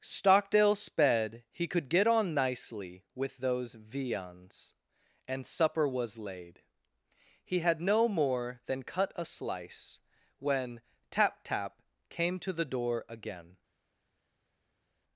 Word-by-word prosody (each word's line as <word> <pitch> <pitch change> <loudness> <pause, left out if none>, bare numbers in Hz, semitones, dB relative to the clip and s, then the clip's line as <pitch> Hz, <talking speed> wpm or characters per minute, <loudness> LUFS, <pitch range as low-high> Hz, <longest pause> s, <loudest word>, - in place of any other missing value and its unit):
Stockdale 205 +2 +6
sped 120 - +2
he 170 0 -3
could 175 -6 -1
get 185 - +4
on 220 -7 +3
nicely 110 -9 -3
with 135 +1 -5
those 125 -1 -2
viands, 110 -6 -7 0.5
and 130 0 -4
supper 160 -2 +3
was 120 -4 -3
laid. 90 -5 -11 0.8
He 180 - -1
had 170 -1 +2
no 210 +6 +4
more 130 - -1
than 130 0 -3
cut 190 +9 -2
a 170 - -4
slice - - -6 0.4
when 130 -4 -2 0.3
tap - - +2
tap - - -4 0.3
came 175 +2 -1
to 190 - -3
the 165 -2 -2
door 120 -3 -2
again. 95 -6 -11
130 Hz, 120 wpm, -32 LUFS, 115-175 Hz, 0.8 s, Stockdale